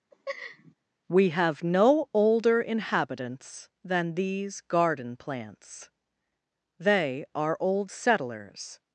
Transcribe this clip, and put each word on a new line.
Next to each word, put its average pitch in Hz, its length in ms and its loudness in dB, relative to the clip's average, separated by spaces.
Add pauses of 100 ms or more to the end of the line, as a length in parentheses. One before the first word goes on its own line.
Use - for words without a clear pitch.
(1080)
We 185 220 4
have 160 320 0
no 220 520 4
older 226 460 4
inhabitants 139 1080 -4 (140)
than 170 320 -2
these 190 460 -6
garden 143 540 0
plants; - 720 -12 (920)
they 160 460 0 (100)
are 151 240 0
old 190 320 -2
settlers. 120 880 -4 (160)